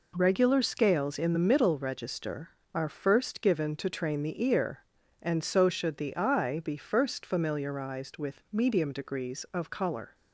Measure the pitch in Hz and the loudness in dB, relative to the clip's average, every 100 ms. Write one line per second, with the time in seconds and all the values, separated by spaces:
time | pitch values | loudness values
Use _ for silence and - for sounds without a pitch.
0 | _ 175 180 190 247 269 240 - 214 165 | _ 2 2 6 4 4 2 2 4 4
1 | 143 143 170 165 180 285 214 143 135 131 | 0 0 0 2 4 4 4 2 -4 -6
2 | 127 - 104 92 165 _ _ - 156 - | -8 -8 -6 -8 -10 _ _ -4 -4 -2
3 | 196 220 - - 208 156 151 151 185 - | 4 4 2 0 2 2 0 -2 -4 -2
4 | 160 147 151 - 247 196 120 135 _ _ | -2 -2 -4 -2 0 2 0 -6 _ _
5 | _ _ 170 165 - 196 185 - 170 147 | _ _ -2 -2 0 4 4 2 -4 -4
6 | 147 - 214 269 127 156 160 147 - 214 | -6 -2 0 0 0 -2 -6 -8 -2 0
7 | 277 - - 180 160 151 143 139 135 131 | 0 -4 -4 -2 0 -2 -2 -4 -6 -8
8 | 135 - 143 - _ 208 254 214 147 135 | -8 -8 -8 -8 _ 0 2 2 0 -4
9 | - 135 127 131 - 180 160 - 185 120 | -6 -6 -6 -8 -6 -6 -6 -4 -2 -2
10 | 104 _ _ | -8 _ _